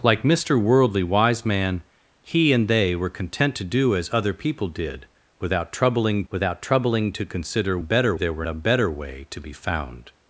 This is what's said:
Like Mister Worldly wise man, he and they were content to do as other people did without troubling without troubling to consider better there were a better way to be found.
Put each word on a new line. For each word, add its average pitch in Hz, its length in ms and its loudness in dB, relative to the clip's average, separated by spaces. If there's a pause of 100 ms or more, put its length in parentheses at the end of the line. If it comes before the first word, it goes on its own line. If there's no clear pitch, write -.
Like 113 220 0
Mister 156 320 2
Worldly 110 460 2
wise 110 420 0
man, 95 380 -2 (400)
he 160 300 2
and 117 140 2
they 104 280 2
were 87 140 -2
content 127 480 -2
to - 60 -6
do 117 320 2
as 87 160 -2
other 104 220 0
people 143 340 -4
did 76 380 -8 (340)
without 87 340 -2
troubling 110 560 2
without 90 320 -2
troubling 113 500 2
to 98 140 -4
consider 95 520 -2
better 110 360 2
there 82 200 0
were 80 140 -4
a 80 60 -2
better 98 360 2
way 69 420 -8
to 76 100 -10
be 71 120 -12
found. 65 600 -6 (160)